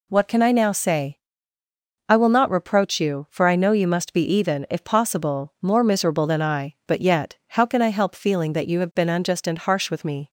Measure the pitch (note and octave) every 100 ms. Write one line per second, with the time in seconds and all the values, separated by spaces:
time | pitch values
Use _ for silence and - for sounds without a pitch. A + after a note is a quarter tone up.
0 | _ G3 G3 A#3 A#3 A#3+ G#3+ F#3+ F#3+ D#3
1 | C#3 - _ _ _ _ _ _ _ _
2 | - A3 A#3 A#3+ C4+ F#3 - G3+ G3 -
3 | D#3 C#3 D3 - F3+ F3+ G3 G#3+ F3+ F3
4 | - F3+ D#3 G3+ F#3+ C#3+ C#3+ E3+ - G#3+
5 | A#3 F3+ D#3 C#3 C#3+ _ F#3 A3 A#3 G3
6 | E3+ D#3 D3+ D#3 D#3 D3 C#3+ _ - E3
7 | F#3 E3 - - _ - A#3 B3 A3+ G3+
8 | F#3+ - G3+ F#3+ D#3 D#3+ D3 E3+ F3 -
9 | E3+ E3+ F#3 F3 - E3 - F#3+ - D#3+
10 | E3 C#3+ C#3+